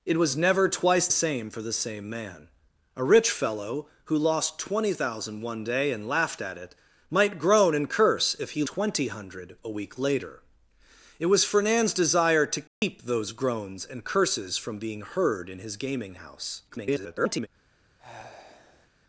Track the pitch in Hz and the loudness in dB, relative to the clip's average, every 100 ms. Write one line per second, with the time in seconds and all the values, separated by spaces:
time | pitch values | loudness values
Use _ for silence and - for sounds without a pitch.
0 | - 165 160 135 180 190 190 - 180 180 | 0 2 2 4 2 4 2 2 2 4
1 | 170 - 160 135 107 117 110 110 120 107 | 2 0 0 -2 -6 -6 -6 -4 -6 -6
2 | 104 117 104 82 78 _ _ _ _ - | -8 -8 -10 -12 -20 _ _ _ _ -4
3 | 131 220 220 - 120 107 104 139 147 _ | 6 6 6 -2 -2 -2 -6 -8 -8 _
4 | - 156 156 160 - - - 208 214 165 | -2 2 2 0 -2 -6 -4 -2 0 -2
5 | 135 110 110 107 117 113 110 127 143 113 | -4 -4 -8 -8 -6 -6 -2 0 0 -2
6 | 107 151 160 - 98 87 90 - _ _ | -2 -2 -2 -4 -10 -10 -14 -18 _ _
7 | _ 175 208 180 165 214 185 151 143 - | _ 2 2 2 4 6 6 4 0 4
8 | 214 101 - - 131 151 143 - 214 - | 4 4 -2 -2 -6 -2 -2 -2 -2 -2
9 | 123 107 98 92 90 90 113 104 98 - | -4 -6 -12 -14 -14 -12 -8 -8 -8 -2
10 | 139 135 87 65 _ _ _ _ _ - | 0 0 -4 -14 _ _ _ _ _ -20
11 | - _ 170 196 - 208 208 226 226 - | -20 _ 2 4 4 2 4 4 2 2
12 | 160 170 165 160 147 - - _ 202 - | 4 4 6 4 4 -2 -8 _ -4 -4
13 | 117 120 107 113 131 113 98 95 - 127 | -2 -2 -2 -2 -2 -2 -6 -10 -12 -10
14 | - 196 180 - 95 - - 104 110 107 | -2 2 2 0 -4 -6 -6 -6 -6 -8
15 | 101 180 165 101 90 92 107 101 135 135 | -6 0 0 0 -6 -10 -12 -8 -6 -4
16 | 98 87 78 - - - _ 127 104 143 | -6 -12 -18 -12 -12 -12 _ -8 -2 -2
17 | - - - 151 110 _ _ _ _ _ | -4 -2 -2 -2 -6 _ _ _ _ _
18 | 123 117 113 - - - - _ _ _ | -20 -18 -18 -20 -20 -20 -20 _ _ _